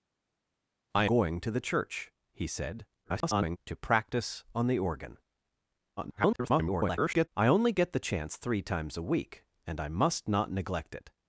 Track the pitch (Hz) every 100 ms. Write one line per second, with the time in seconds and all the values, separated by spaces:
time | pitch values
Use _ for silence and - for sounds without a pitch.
0 | _ _ _ _ _ _ _ _ _ 104
1 | 104 120 87 87 117 110 - 165 - -
2 | - _ _ - 160 - 73 107 - _
3 | _ 95 85 104 85 85 - 85 - 110
4 | - 120 - - - 120 120 123 165 71
5 | 64 - _ _ _ _ _ _ _ -
6 | - - 196 226 - 156 160 87 90 90
7 | 165 170 160 - 113 185 240 190 175 131
8 | - 90 78 - 123 107 - 87 78 85
9 | 85 85 - - _ _ - 78 76 85
10 | 156 - - 104 - 95 87 87 - -
11 | - _